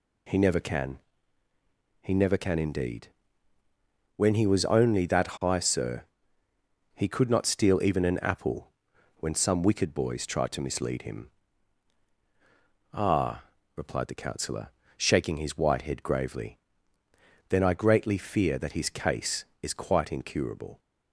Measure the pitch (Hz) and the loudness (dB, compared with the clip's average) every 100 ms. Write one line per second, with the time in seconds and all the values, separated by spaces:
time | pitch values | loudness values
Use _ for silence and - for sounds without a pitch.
0 | _ _ - 98 98 85 - 78 67 64 | _ _ -2 2 4 2 -2 -4 -4 -10
1 | _ _ _ _ _ _ _ _ _ _ | _ _ _ _ _ _ _ _ _ _
2 | - 95 95 95 98 80 78 73 62 55 | -2 2 4 2 0 -2 -2 -4 -6 -8
3 | - _ _ _ _ _ _ _ _ _ | -16 _ _ _ _ _ _ _ _ _
4 | _ - 104 107 104 95 78 110 120 101 | _ 2 4 4 4 2 4 4 4 2
5 | 87 90 87 - 90 90 - - 62 60 | 2 2 0 -2 0 0 0 0 -2 -6
6 | - _ _ _ _ _ _ _ _ - | -12 _ _ _ _ _ _ _ _ -4
7 | 104 - 127 117 - - 101 95 101 92 | -4 0 2 2 0 2 4 4 2 2
8 | 90 90 - - - 58 - _ _ _ | 0 0 -2 -2 -4 -6 -10 _ _ _
9 | _ _ 78 78 - 87 92 107 85 71 | _ _ -4 -2 0 2 2 0 -4 -2
10 | 64 62 - 76 62 - 69 - 60 62 | -4 -4 -4 -4 -4 -4 -6 -4 -4 -6
11 | 58 52 - _ _ _ _ _ _ _ | -8 -12 -14 _ _ _ _ _ _ _
12 | _ _ _ _ _ _ _ _ _ - | _ _ _ _ _ _ _ _ _ -2
13 | 101 76 62 55 - _ _ - 71 67 | 2 2 0 -6 -16 _ _ -14 -6 -4
14 | 62 67 67 - - 57 - _ _ _ | -4 -6 -8 -6 -6 -6 -10 _ _ _
15 | - 98 85 76 76 - 76 64 76 65 | 4 4 2 -4 -6 0 0 0 -2 -6
16 | - 67 64 64 55 - _ _ _ _ | -2 -2 -2 -6 -10 -14 _ _ _ _
17 | _ _ _ _ _ 95 92 87 107 110 | _ _ _ _ _ 2 2 2 4 4
18 | 107 98 - 110 87 65 73 85 - - | 2 -4 -2 0 0 0 -4 -4 -6 -2
19 | 90 58 - - - _ - - - 90 | -2 -2 -4 -8 -10 _ -10 -10 0 0
20 | 73 69 - 76 62 52 50 - _ _ | 0 -8 -6 -6 -6 -8 -14 -16 _ _
21 | _ | _